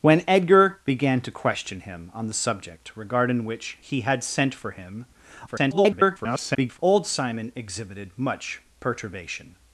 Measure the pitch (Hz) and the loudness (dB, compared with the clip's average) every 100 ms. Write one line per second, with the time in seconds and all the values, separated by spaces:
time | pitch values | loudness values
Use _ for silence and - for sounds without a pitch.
0 | 156 160 185 190 175 190 196 190 - 127 | 8 6 6 2 8 8 6 2 -4 0
1 | 139 127 123 - 123 104 - 92 98 85 | 2 0 -2 -2 -2 -2 -8 -12 -12 -14
2 | 85 107 110 104 123 104 87 82 - 110 | -14 -8 -6 -2 -2 -4 -8 -18 -18 -16
3 | 104 123 123 123 110 113 - - - 135 | -4 0 2 0 -2 -8 -10 -16 -6 -4
4 | 113 131 - - 135 - 104 95 90 104 | 0 -2 -2 -2 -2 -2 -12 -12 -14 -14
5 | 123 _ - - - 117 139 170 190 - | -16 _ -20 -20 -12 -2 0 4 4 4
6 | 190 180 113 123 - 135 123 - 180 202 | 0 2 -4 -4 0 0 0 0 2 2
7 | - - 127 113 113 - 107 92 101 101 | 2 -4 -2 -4 -6 -10 -10 -10 -10 -10
8 | 95 110 131 98 - - _ _ 127 113 | -12 -4 -2 -2 -8 -12 _ _ -4 -4
9 | 107 92 82 - 90 87 _ | -8 -10 -10 -12 -14 -20 _